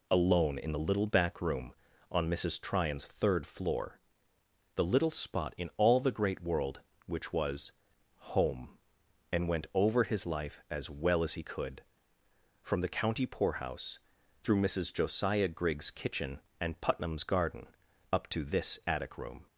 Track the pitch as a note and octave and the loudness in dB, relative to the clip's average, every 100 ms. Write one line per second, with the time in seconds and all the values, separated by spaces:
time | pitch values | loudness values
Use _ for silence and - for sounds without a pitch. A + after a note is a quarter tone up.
0 | _ F#2 F2+ F2+ D#2 C#2 D#2 D2+ D#2+ G2 | _ 4 6 4 4 0 -4 -2 0 2
1 | G#2+ F#2+ F2 - E2+ C2+ B1+ - _ _ | 4 2 2 -2 -2 -2 -6 -16 _ _
2 | _ F2 E2+ E2+ F2 - - G2 D#2+ C#2+ | _ 0 0 0 -2 -4 -2 0 0 -4
3 | - - G#2 F2+ C#2+ - F2+ C2 G1+ - | -10 0 2 2 -2 -4 -2 -2 -4 -12
4 | _ _ _ _ _ _ _ - F2 B2 | _ _ _ _ _ _ _ -2 2 4
5 | D#3+ - - F2+ D#2 - E2+ - G#2+ B2+ | 2 -2 -4 -4 -4 -6 -8 4 6 6
6 | C3+ A#2 G2+ F#2 E2+ D#2+ C#2 - _ _ | 2 2 0 0 -2 0 -2 -6 _ _
7 | - E2 - E2 D2 C#2+ - _ _ _ | -6 -6 -2 -2 0 -2 -6 _ _ _
8 | _ _ - G2+ D#2+ C2 B1 - _ _ | _ _ -2 2 2 0 -12 -16 _ _
9 | _ _ _ F2 E2+ E2 - F#2+ G#2 A#2+ | _ _ _ -2 0 0 0 2 4 4
10 | A2 G#2+ F2 D2+ D2+ - _ D2+ D2 C#2+ | 0 -2 -2 -4 -4 -10 _ -8 -6 0
11 | E2+ F2 E2 - D#2 - C#2 C2+ - _ | 2 2 2 -2 -6 -6 -6 -8 -20 _
12 | _ _ _ _ _ _ - F#2 F2 - | _ _ _ _ _ _ -2 0 0 0
13 | A2 A2+ B2+ - F#2+ - B1+ B1 - - | -2 0 -4 0 -2 0 -8 -8 -10 -12
14 | _ _ _ _ - G2+ G2 F#2+ F2 - | _ _ _ _ 2 4 4 2 0 0
15 | D#2 - G2 G#2 F#2+ - F2 D2+ - - | 0 0 0 2 0 0 -2 0 -4 -4
16 | - - C#2 C#2 _ _ E2+ - - - | -6 -4 -6 -6 _ _ -4 -2 -2 0
17 | F2 D#2+ - F#2 E2+ - - _ _ _ | -2 -4 0 0 0 -4 -16 _ _ _
18 | _ F#2 - - C#2+ F2 - - - D2+ | _ -2 -2 -6 0 0 0 -2 -2 -2
19 | C2+ - B1 B1 - | -4 -8 -10 -10 -18